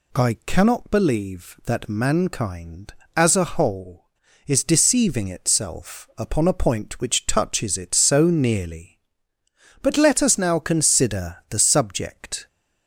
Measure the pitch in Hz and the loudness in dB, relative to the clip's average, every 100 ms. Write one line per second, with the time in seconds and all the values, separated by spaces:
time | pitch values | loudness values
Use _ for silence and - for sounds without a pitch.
0 | _ - 123 113 - 180 214 240 - 208 | _ 0 0 -2 0 4 4 2 0 2
1 | 175 113 98 92 - - - 117 - 104 | 2 0 -4 -12 -16 -12 -4 -4 -4 -4
2 | 131 165 180 - 107 87 85 82 101 - | 0 0 -2 -4 -6 -6 -14 -16 -18 -20
3 | _ - 170 190 170 - 135 95 92 87 | _ 0 2 2 0 0 0 -2 -12 -20
4 | _ _ _ _ - 139 - 165 - 247 | _ _ _ _ -2 -2 2 2 4 2
5 | 220 120 98 90 - - 98 80 - - | 2 0 -4 -6 -2 -2 -4 -10 -14 -18
6 | - - 110 156 170 180 160 110 - - | -18 -12 -4 0 0 2 0 0 -6 -8
7 | 131 - - - - - 110 98 90 - | -4 -2 0 0 0 -4 -4 -6 -2 0
8 | - 143 170 165 123 107 85 82 90 _ | 4 4 4 4 2 0 -4 -12 -18 _
9 | _ _ _ _ _ _ _ _ 269 277 | _ _ _ _ _ _ _ _ -2 4
10 | 302 254 269 - 180 165 - 165 - - | 4 4 2 2 0 0 0 0 2 2
11 | 123 98 85 - _ 110 - 156 107 - | 0 -2 -8 -14 _ 0 2 2 0 -6
12 | - _ - - - _ _ _ | -10 _ -14 -12 -14 _ _ _